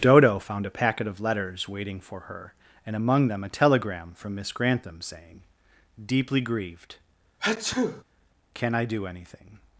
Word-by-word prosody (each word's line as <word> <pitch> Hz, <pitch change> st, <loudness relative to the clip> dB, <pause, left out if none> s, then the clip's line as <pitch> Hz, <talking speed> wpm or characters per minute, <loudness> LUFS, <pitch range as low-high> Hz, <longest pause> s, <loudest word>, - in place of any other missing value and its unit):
Dodo 130 Hz, -6 st, +9 dB
found 100 Hz, 0 st, -6 dB
a 100 Hz, -, -7 dB
packet 120 Hz, +1 st, +1 dB
of 100 Hz, -2 st, -8 dB
letters 100 Hz, -5 st, -2 dB
waiting 100 Hz, -1 st, -7 dB
for 95 Hz, -, -14 dB
her -, -, -14 dB, 0.3 s
and 110 Hz, -, -5 dB
among 130 Hz, +5 st, +4 dB
them 100 Hz, -4 st, -4 dB
a 100 Hz, -, -9 dB
telegram 105 Hz, -, +2 dB
from 105 Hz, +2 st, -10 dB
Miss 100 Hz, 0 st, -6 dB
Grantham 120 Hz, -9 st, -1 dB
saying, 85 Hz, +1 st, -12 dB, 0.6 s
"Deeply 135 Hz, +4 st, +1 dB
grieved. 105 Hz, -8 st, -6 dB, 1.6 s
Can 120 Hz, -1 st, -2 dB
I 115 Hz, 0 st, +2 dB
do 110 Hz, -4 st, -4 dB
anything?" 90 Hz, +3 st, -16 dB
105 Hz, 145 wpm, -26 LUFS, 95-120 Hz, 1.6 s, Dodo